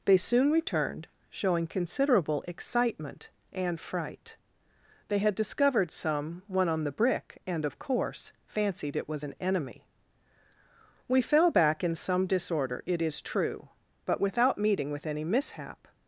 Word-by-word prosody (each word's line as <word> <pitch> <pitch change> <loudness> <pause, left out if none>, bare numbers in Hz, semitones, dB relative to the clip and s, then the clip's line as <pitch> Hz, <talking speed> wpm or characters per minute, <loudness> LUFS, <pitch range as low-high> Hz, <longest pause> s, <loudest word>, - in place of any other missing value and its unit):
They 195 -1 +8
soon 245 +9 +4
returned, 325 +1 0 0.2
showing 170 -4 0
considerable 175 - +1
excitement 175 - -2 0.2
and 180 -3 -2
fright. - - -7 0.7
They 205 -1 +1
had 210 0 +2
discovered 220 - +2
some 155 +3 -3
one 185 -3 +1
on 160 -1 0
the 145 - -1
brick, 230 - 0
and, 165 -4 -2
of 145 - -4
course, 275 -4 -2
fancied 195 -9 -2
it - - -2
was 150 -1 -4
an 145 - -6
enemy. 180 -9 -2 1.3
We 260 +1 +5
fell 310 +7 +5
back 155 - +4
in 170 -1 +1
some 185 +3 +1
disorder, 160 -9 0
it 175 -2 0
is 160 -2 -1
true, - - -3 0.3
but - - 0
without 240 +5 +3
meeting 205 -9 +1
with 145 +1 -6
any 150 0 -3
mishap. 245 - -3
185 Hz, 145 wpm, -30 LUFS, 155-220 Hz, 1.3 s, They